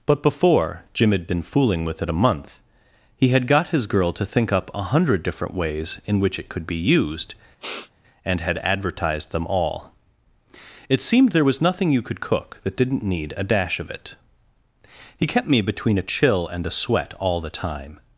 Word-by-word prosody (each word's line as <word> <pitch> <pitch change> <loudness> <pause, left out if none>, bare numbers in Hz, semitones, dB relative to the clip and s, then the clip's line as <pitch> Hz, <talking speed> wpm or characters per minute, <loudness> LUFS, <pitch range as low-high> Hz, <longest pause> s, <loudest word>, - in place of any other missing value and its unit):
But 145 -1 +2
before 165 +3 +3
Jim 110 -2 +4
had 90 -4 -1
been 85 -2 -2
fooling 100 - +1
with 80 - -6
it 85 - -3
a 85 +6 0
month 75 - 0 0.6
he 130 - +4
had 130 0 +3
got 145 +6 +4
his 150 -9 +1
girl 95 -4 +1
to 100 - -4
think 115 +2 0
up 95 -2 0
a 100 - -5
hundred 130 - +2
different - - -5
ways 80 -2 -3
in 105 -1 +1
which 95 -1 0
it - - -12
could 90 -3 -7
be 85 0 -4
used, 80 -1 +1 0.9
and 90 -2 -1
had 85 0 -1
advertised 85 -5 -2
them 80 0 -3
all. - - -3 0.9
It 135 - +3
seemed 255 +1 +6
there 165 -4 +4
was 135 +1 +2
nothing 180 -1 +2
you 125 -4 +2
could - - -8
cook - - -3
that 95 0 -4
didn't 130 +1 0
need 85 -7 -4
a 95 - -2
dash 95 -3 +1
of - - -9
it. - - -11 1.0
He 165 - 0
kept 245 +9 0
me 135 -7 +5
between 105 0 0
a 95 +1 -7
chill 90 -3 +3
and 85 +1 -7
a 80 - -4
sweat - - 0
all 90 -3 -1
the 80 -2 -9
time. 75 -4 -8
95 Hz, 200 wpm, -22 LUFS, 85-130 Hz, 1.0 s, seemed